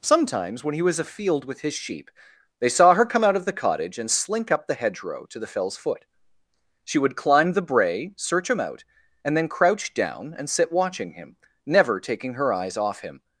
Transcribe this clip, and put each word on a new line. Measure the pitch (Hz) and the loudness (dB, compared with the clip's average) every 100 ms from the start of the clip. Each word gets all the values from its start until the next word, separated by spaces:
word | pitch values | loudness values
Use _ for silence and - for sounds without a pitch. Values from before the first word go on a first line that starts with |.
Sometimes, | - 320 294 113 87 120 | 4 2 2 -2 -4 -6
when | 147 | -6
he | 151 | 0
was | 180 165 | 0 0
afield | 151 - 196 147 | -6 -4 0 0
with | 127 135 | 0 -2
his | 151 | -4
sheep, | 143 - 80 - _ - _ _ _ | -6 -8 -10 -12 _ -20 _ _ _
they | 123 | 0
saw | - 175 | 6 8
her | 180 | 8
come | 233 - | 4 4
out | 214 | 2
of | 190 | 2
the | 185 | -2
cottage | 180 110 78 87 117 | -2 -2 0 -4 -6
and | 113 | -2
slink | - - - 226 | -2 -2 -4 0
up | 151 | -2
the | - | 0
hedgerow | 135 113 90 90 69 - | -2 -2 -4 -10 -10 -12
to | 117 | -12
the | 110 | -8
fell's | 104 95 - | -4 -4 -4
foot. | 151 - _ _ _ _ _ _ _ _ | -6 -6 _ _ _ _ _ _ _ _
She | - 151 | -4 0
would | 135 | 0
climb | 131 151 143 170 | -2 4 4 6
the | 185 | 0
brae, | 175 127 90 92 175 | 2 2 2 0 -6
search | - - 175 180 | -10 -2 -2 0
him | 220 | -2
out, | 87 - - _ _ _ | -4 -8 -18 _ _ _
and | 143 156 | -2 0
then | 160 | -2
crouch | - 180 202 - | 4 4 4 -4
down | - 92 57 131 | -2 -4 -4 -12
and | 165 147 | -10 -6
sit | - 165 | -2 0
watching | 170 185 185 90 | 0 -2 -4 -10
him, | 85 78 _ _ _ - | -10 -18 _ _ _ 2
never | 185 123 98 | 4 4 0
taking | - 110 127 | -2 -6 -6
her | 120 139 | -2 0
eyes | 95 92 107 | 0 -2 -2
off | 104 - | -2 -2
him. | 87 67 _ _ | -12 -14 _ _